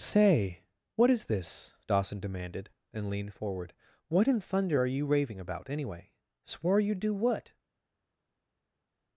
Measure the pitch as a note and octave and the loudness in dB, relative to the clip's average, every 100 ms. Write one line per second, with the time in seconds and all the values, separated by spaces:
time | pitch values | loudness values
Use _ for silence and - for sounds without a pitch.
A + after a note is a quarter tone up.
0 | - G#3 G#3 C#3 G2 F2 _ _ _ - | 2 4 6 6 2 -4 _ _ _ 2
1 | B3 B3 - G#2 F2+ - - _ - G2 | 4 4 0 -2 -2 -12 -16 _ 0 0
2 | G2 G#2 G2 F#2 F2+ F#2+ G2 _ _ A2 | 0 -6 -4 -6 -6 -8 -12 _ _ -6
3 | G#2 G2+ G2+ - G#2 F#2 F2 _ _ _ | -4 -4 -6 -6 -6 -4 -8 _ _ _
4 | _ F3 A3+ A#3+ - F#3+ F#3+ C#3+ B2+ C3+ | _ 2 2 0 0 -2 2 2 2 0
5 | C#3+ D3 C#3 G2 F#2 E2+ - D3 B2+ F2 | 0 0 0 -6 -6 -8 -6 -6 -6 -8
6 | - _ _ _ - - E3+ G3+ G#3 G3 | -14 _ _ _ -14 -4 0 2 2 0
7 | G#3+ G3 A#3+ G#3 - _ _ _ _ _ | -2 0 0 -2 -8 _ _ _ _ _
8 | _ _ _ _ _ _ _ _ _ _ | _ _ _ _ _ _ _ _ _ _
9 | _ | _